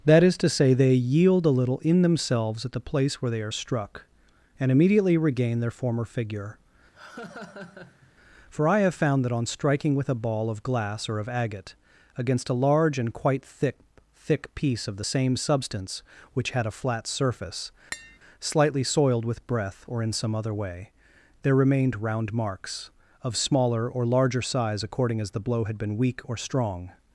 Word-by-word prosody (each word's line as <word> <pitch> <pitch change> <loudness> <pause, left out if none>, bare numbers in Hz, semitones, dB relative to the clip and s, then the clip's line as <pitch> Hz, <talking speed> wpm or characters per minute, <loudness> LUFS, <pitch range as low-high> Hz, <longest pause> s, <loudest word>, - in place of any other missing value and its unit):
That 155 +2 +9
is 180 -1 +6
to 175 - +3
say 135 -2 +5
they 130 0 +5
yield 165 +9 +5
a 150 -4 +5
little 125 +2 +1
in 165 +3 +5
themselves 120 -10 +1
at 130 - -7
the 125 - -5
place 140 +3 -2
where 125 - -1
they 115 -1 -3
are 105 0 -7
struck, 110 -2 -6 0.5
and 130 -1 +1
immediately 180 +5 +6
regain 125 -7 +1
their 120 0 -2
former 115 -2 -3
figure. 110 -3 -7 1.9
For 150 0 -1
I 210 +6 +5
have 185 -5 +3
found 140 -5 +2
that 125 - -2
on 120 0 -1
striking 145 +4 0
with 140 0 -1
a 135 - 0
ball 110 -1 -3
of 105 -1 -8
glass 115 -3 -3
or 105 -1 -3
of 105 - -7
agate 110 -6 -5 0.4
against 125 0 -1
a 130 - 0
large 145 +3 +3
and 115 -3 -3
quite 135 -4 -1
thick - - -3 0.4
thick - - -2
piece 130 -8 -2
of 105 -2 -7
the 105 - -6
same 130 +1 +1
substance 120 -9 -2 0.3
which 130 - -2
had 125 -3 -1
a 110 - -4
flat 115 +1 -4
surface, 130 -5 -3 0.7
slightly 145 -3 +2
soiled 125 -4 +2
with 115 -2 -6
breath 105 -6 -4
or 120 -2 -5
in 110 -1 -3
some 110 -1 -2
other 110 -1 -4
way, 100 0 -8 0.5
there 135 -1 +3
remained 135 -4 +3
round 110 -1 -3
marks, 105 -5 -5 0.3
of 125 -5 -5
smaller 120 -2 +2
or 125 -3 -2
larger 125 0 +2
size 110 -3 -1
according 115 0 -2
as 100 -3 -5
the - - -6
blow 115 +1 -1
had 110 0 -6
been 105 -1 -5
weak 125 -1 0
or 120 -5 -7
strong. 95 -4 -4
125 Hz, 180 wpm, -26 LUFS, 110-135 Hz, 1.9 s, That